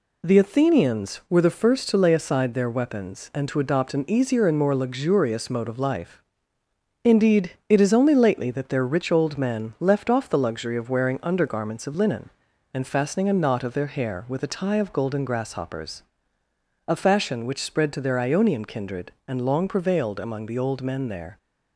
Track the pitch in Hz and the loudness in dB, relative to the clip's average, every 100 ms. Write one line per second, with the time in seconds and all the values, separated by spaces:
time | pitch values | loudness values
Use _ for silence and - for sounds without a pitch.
0 | _ _ 170 196 196 285 320 311 139 110 | _ _ 4 6 6 4 6 6 4 0
1 | 98 - _ 175 170 - 220 254 - 202 | -6 -12 _ 4 4 2 2 2 0 2
2 | 175 160 - 135 131 120 123 120 120 104 | 4 2 2 0 0 -2 -2 -2 -4 -6
3 | 95 95 - 147 143 151 135 135 127 139 | -8 -12 -10 -6 -2 -2 0 0 0 -4
4 | - 220 262 247 196 151 143 135 131 127 | -2 0 0 2 2 2 2 0 -2 -4
5 | 151 202 135 110 - 123 117 113 135 104 | 0 2 2 -2 -4 -4 -4 -4 -4 -4
6 | 85 - _ _ _ _ _ _ _ _ | -8 -18 _ _ _ _ _ _ _ _
7 | 240 226 220 208 180 - _ 208 196 226 | 4 6 6 4 0 -12 _ 4 6 6
8 | 294 277 233 - 123 123 131 135 127 165 | 6 6 4 2 -4 -6 -4 -2 0 -2
9 | - 165 160 143 131 110 110 - 175 202 | 2 2 2 -2 -4 -4 -8 -2 2 2
10 | - 247 - 143 123 113 117 120 117 127 | 2 0 2 0 0 -2 -4 -4 -2 0
11 | 127 131 170 185 147 110 107 110 - 151 | 0 -2 -2 0 0 -2 -6 -8 -8 -2
12 | 214 117 - _ _ _ _ 131 127 139 | -2 -2 -10 _ _ _ _ -8 -4 -2
13 | 147 - 196 196 151 123 127 143 143 143 | -2 -2 0 0 2 0 -2 -4 -4 -4
14 | 113 90 117 131 139 - 190 214 196 - | -4 -6 -8 -8 -8 -6 -4 -2 -2 -2
15 | 135 139 127 120 107 - 85 80 80 - | -2 -2 -4 -4 -4 -10 -10 -10 -12 -14
16 | _ _ _ _ _ _ _ _ - 165 | _ _ _ _ _ _ _ _ -6 0
17 | 196 202 - 120 117 143 - - 156 147 | 2 2 0 -6 -6 -8 -6 -2 -2 -2
18 | 131 127 123 165 226 127 107 113 98 92 | -2 -2 0 2 2 0 -6 -8 -8 -8
19 | - _ - 127 123 147 190 202 180 180 | -10 _ -8 -4 0 0 0 -2 -2 -2
20 | 113 101 107 107 110 120 131 131 127 135 | -2 -6 -8 -8 -6 -4 -4 -4 -4 -4
21 | 131 92 85 - _ _ _ | -6 -6 -10 -16 _ _ _